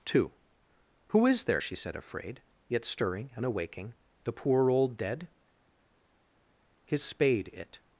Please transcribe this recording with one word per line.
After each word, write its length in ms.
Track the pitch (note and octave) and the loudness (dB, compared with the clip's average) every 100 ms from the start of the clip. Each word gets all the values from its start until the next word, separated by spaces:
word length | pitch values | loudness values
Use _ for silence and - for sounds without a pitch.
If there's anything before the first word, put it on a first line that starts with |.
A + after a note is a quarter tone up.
Two, 260 | - C3+ D2+ _ _ _ _ _ _ _ _ | 4 2 2 _ _ _ _ _ _ _ _
Who 160 | G#3+ B3 | 4 4
is 160 | B3+ | 4
there, 180 | - E2 | 2 0
she 160 | - | -2
said 200 | F2+ - | -6 -8
afraid, 460 | D#2+ - - F2+ B2+ _ _ _ | -10 -10 -10 -10 -14 _ _ _
yet 160 | A#2+ | -4
Stirring 460 | - - G#2 F#2+ C3+ | -2 -2 -2 -2 -8
and 80 | - | -4
awaking 520 | B2+ G2+ E2+ - G#2 - _ _ | -2 -2 -6 -8 -14 -16 _ _
The 80 | - | -8
poor 380 | - C#3+ C3 C3 | -4 2 4 4
old 260 | B2+ C3 | 4 0
dead? 320 | A#2 G2 C3 F3 _ _ _ _ _ _ _ _ _ _ _ _ _ _ _ | -2 -6 -6 -10 _ _ _ _ _ _ _ _ _ _ _ _ _ _ _
His 180 | _ C#3+ | _ -2
spade, 460 | - - C#3 A2+ F2+ | -2 2 2 2 -2
it. 320 | - E2+ - _ | -12 -14 -16 _